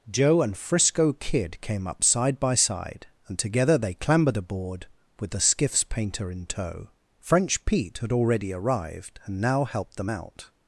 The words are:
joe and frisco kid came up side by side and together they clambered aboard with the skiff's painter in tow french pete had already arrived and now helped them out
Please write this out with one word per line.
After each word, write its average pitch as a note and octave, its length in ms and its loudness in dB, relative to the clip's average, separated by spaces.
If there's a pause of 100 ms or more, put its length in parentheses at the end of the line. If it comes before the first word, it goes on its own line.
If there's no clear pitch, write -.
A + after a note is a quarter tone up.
joe C#3+ 320 4
and G#2 160 0
frisco D#3+ 560 2
kid - 480 -2
came G2+ 240 -4
up - 180 -4
side C3 360 2
by B2+ 160 0
side - 520 -2 (200)
and F#2+ 100 -8
together B2+ 400 2
they G#2+ 160 -2
clambered D3 440 2
aboard F#2 500 -8 (320)
with G2 120 -6
the G2+ 80 -6
skiff's - 440 2
painter G#2 480 -4
in F2+ 160 -10
tow F2 420 -8 (300)
french - 460 0
pete C3+ 340 0
had A2+ 120 -2
already A#2 400 2
arrived F#2 760 -4
and G2 140 -6
now C3 240 2
helped - 340 -6
them G2 140 -4
out - 420 -10 (160)